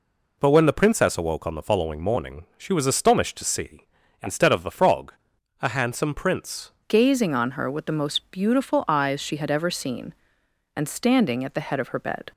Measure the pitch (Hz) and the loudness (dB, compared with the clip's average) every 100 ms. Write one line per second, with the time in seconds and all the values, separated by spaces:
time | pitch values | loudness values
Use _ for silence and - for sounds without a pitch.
0 | _ _ _ _ 143 151 156 - 208 226 | _ _ _ _ 6 6 6 4 2 4
1 | 95 - 82 78 87 78 - 104 80 76 | 2 2 -4 -4 -4 -8 -2 0 0 -4
2 | 87 113 67 69 - _ - 180 135 - | -2 -2 -4 -14 -18 _ -4 0 0 2
3 | 226 233 90 - - - 78 78 _ _ | 4 4 0 -6 -6 -6 -8 -14 _ _
4 | _ _ 101 - 165 104 85 - 185 73 | _ _ -10 0 2 2 -2 2 2 2
5 | 67 _ _ _ _ _ 135 131 120 - | -4 _ _ _ _ _ -4 -2 -4 -2
6 | 151 139 185 147 - - - _ _ 214 | -4 -2 -2 -4 -6 -14 -14 _ _ 4
7 | 254 269 196 127 120 139 127 151 160 156 | 4 2 0 0 -2 -2 -4 -4 -4 -4
8 | 147 - _ 190 208 262 262 294 - 151 | -4 -6 _ -4 0 0 2 -2 2 0
9 | 139 143 - 147 151 147 170 - 180 117 | 0 -2 -6 -6 -2 0 -2 -4 -8 -8
10 | - - _ _ _ _ _ - 151 - | -10 -18 _ _ _ _ _ -6 -6 -2
11 | 240 262 170 120 135 156 147 139 120 131 | 2 4 2 0 -4 -6 -4 -4 -4 -6
12 | - - - | -6 -8 -10